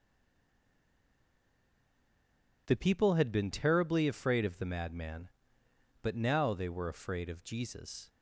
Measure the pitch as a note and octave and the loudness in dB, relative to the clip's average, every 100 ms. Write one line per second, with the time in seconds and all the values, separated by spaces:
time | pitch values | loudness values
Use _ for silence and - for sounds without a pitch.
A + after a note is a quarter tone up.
0 | _ _ _ _ _ _ _ _ _ _ | _ _ _ _ _ _ _ _ _ _
1 | _ _ _ _ _ _ _ _ _ _ | _ _ _ _ _ _ _ _ _ _
2 | _ _ _ _ _ _ - B2+ F#3 F#3+ | _ _ _ _ _ _ 0 2 2 4
3 | G#3 E3 B2+ G#2 G2 - D3 E3+ E3 E3 | 4 4 4 2 0 0 2 4 4 2
4 | D3+ - C3 B2 G#2 F2 F#2 F2 E2+ E2+ | 2 0 2 2 2 -2 -4 -2 -4 -6
5 | D#2+ D#2+ F2+ _ _ _ _ _ _ _ | -8 -8 -14 _ _ _ _ _ _ _
6 | A2+ A2 A#2 D3+ C#3 F#2 F2+ F2 E2+ - | -6 -2 0 2 2 0 -2 -2 -4 -6
7 | - F2+ E2+ E2 - A2+ A#2+ D#2+ E2 - | -6 -4 -4 -8 -8 -6 -6 -8 -12 -14
8 | - _ | -16 _